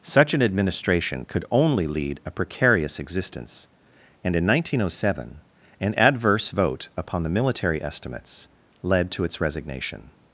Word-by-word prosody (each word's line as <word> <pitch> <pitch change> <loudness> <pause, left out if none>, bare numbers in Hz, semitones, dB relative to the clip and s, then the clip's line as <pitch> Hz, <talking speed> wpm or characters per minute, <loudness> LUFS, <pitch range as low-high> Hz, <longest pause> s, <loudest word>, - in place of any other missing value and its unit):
Such 145 +3 +5
an 155 - +3
administration 95 - +1
could - - -4
only 140 - +4
lead 75 -2 -4
a - - -8
precarious - - +2
existence, 90 -9 -4 0.6
and 90 -1 0
in 85 +1 +1
nineteen 150 - +2
oh 95 - 0
seven - - -2 0.4
an 100 +3 -1
adverse 110 -6 +4
vote - - -1
upon 90 -2 -4
the 80 - -3
military 100 - 0
estimates 65 -4 -6 0.3
led 90 0 +1
to 95 -2 -2
its 85 - -5
resignation. 75 -4 -5
90 Hz, 145 wpm, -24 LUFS, 80-110 Hz, 0.6 s, Such